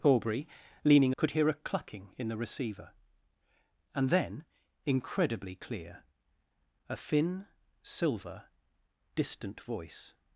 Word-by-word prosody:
Aubrey, 130 -1 +4 0.4
leaning 145 -3 +9
could 155 -2 +2
hear 155 0 +4
a 155 - +4
clucking 100 -9 -6
in 120 -3 -3
the 115 - -3
receiver, 115 -2 -4 1.0
and 135 -1 +2
then, 175 -3 +2 0.4
incredibly 130 - 0
clear, 90 -5 -9 0.8
a - - -3
thin, 180 +6 +1 0.4
silver, - - -2 0.7
distant - - -3
voice. - - -8
135 Hz, 105 wpm, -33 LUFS, 110-155 Hz, 1.0 s, leaning